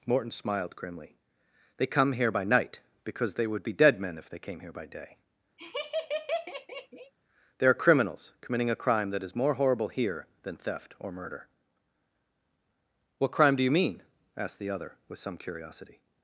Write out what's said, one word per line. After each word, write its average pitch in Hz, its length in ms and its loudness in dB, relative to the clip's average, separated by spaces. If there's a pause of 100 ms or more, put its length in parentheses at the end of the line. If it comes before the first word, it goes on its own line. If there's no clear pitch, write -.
Morton 120 260 0
smiled 101 440 -4
grimly. 87 400 -12 (640)
"They 127 80 2
come 139 280 2
here 117 180 0
by 101 140 -2
night 110 360 2 (240)
because - 300 -4
they 113 140 0
would 107 160 -4
be 107 100 -6
dead 131 260 6
men 90 180 -6
if - 120 -16
they 85 100 -12
came 87 220 -10
here 87 100 -14
by 80 140 -12
day. - 320 -14 (2500)
They 131 80 4
are 131 80 8
criminals 123 640 4
committing 120 300 -2
a 110 60 -2
crime 107 340 0
that 98 120 -2
is 90 120 -10
more 131 200 0
horrible 120 340 2
here 95 380 -4 (160)
than 87 140 -8
theft - 440 -8
or 98 100 -8
murder." 90 380 -10 (1700)
"What 135 140 2
crime 143 240 6
do 127 60 2
you 127 80 4
mean?" 143 320 2 (340)
asked 104 240 -6
the 98 100 -4
other, 85 260 -8 (120)
with 104 100 -12
some 92 180 -8
curiosity. 80 640 -12 (240)